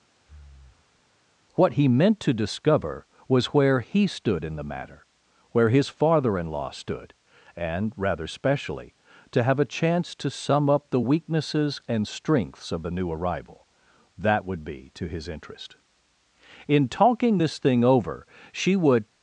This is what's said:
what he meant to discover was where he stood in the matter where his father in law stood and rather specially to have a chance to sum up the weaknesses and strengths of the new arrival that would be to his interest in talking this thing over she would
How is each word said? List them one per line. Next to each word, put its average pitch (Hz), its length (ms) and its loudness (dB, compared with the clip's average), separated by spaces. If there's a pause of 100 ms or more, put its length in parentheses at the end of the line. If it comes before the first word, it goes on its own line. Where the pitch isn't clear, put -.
(1500)
what 170 180 4
he 139 160 4
meant 165 320 4
to 143 140 0
discover 101 720 -2 (220)
was 127 180 2
where 135 340 2
he 202 260 0
stood 90 380 -4
in 80 120 -8
the 73 80 -10
matter 71 420 -12 (460)
where 117 180 4
his 135 180 4
father 147 500 0
in 85 80 -4
law 73 240 -6
stood - 420 -12 (440)
and 85 400 -4
rather 87 320 -4
specially - 680 -6 (380)
to 127 100 2
have 127 160 0
a 147 60 2
chance 165 500 -2
to - 160 -6
sum 143 400 0
up 143 200 0
the 127 100 0
weaknesses 147 880 -2
and 110 180 0
strengths - 640 -4
of 82 140 -6
the 85 80 -6
new 87 220 -4
arrival 80 520 -8 (540)
that 101 260 0
would 90 200 -8
be 67 320 -12
to 95 100 -8
his 80 220 -8
interest - 480 -16 (920)
in 147 220 4
talking 226 500 2
this 165 220 0
thing 123 260 2
over 92 420 2 (280)
she - 200 0
would 135 300 4 (180)